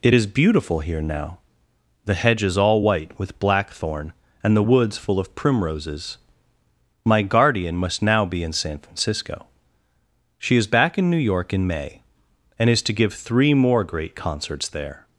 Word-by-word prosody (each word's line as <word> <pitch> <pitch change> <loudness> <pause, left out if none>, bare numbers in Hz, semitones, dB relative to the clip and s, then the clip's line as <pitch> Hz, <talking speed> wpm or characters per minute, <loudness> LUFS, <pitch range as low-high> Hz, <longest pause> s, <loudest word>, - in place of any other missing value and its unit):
It 125 -1 +6
is 115 -4 +5
beautiful 135 - +2
here 80 0 -6
now; 75 +3 -7 0.7
the 105 - 0
hedges 100 -2 +1
all 105 +1 +4
white 100 -6 -1
with 95 +1 -8
blackthorn 85 -6 -2 0.3
and 110 +1 +3
the 105 - +4
woods 115 0 +3
full 100 -3 -2
of 95 0 -10
primroses. 80 - -3 0.9
My 110 -1 +4
guardian 100 - +2
must 90 +1 -3
now 110 0 +4
be 90 -2 -5
in 80 -1 -6
San 75 -2 -3
Francisco! - - -5 0.9
She 125 - +1
is 115 -3 +3
back 120 - +3
in 180 -2 +2
New 170 - +2
York 95 - -1
in 95 -2 -1
May, 80 -6 -7 0.6
and 115 +1 +3
is 115 -1 +4
to 115 - -1
give 110 -1 0
three 135 +5 +2
more 125 -5 +3
great 80 -2 -8
concerts 75 -4 -6
there. - - -11
100 Hz, 165 wpm, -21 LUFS, 85-115 Hz, 0.9 s, It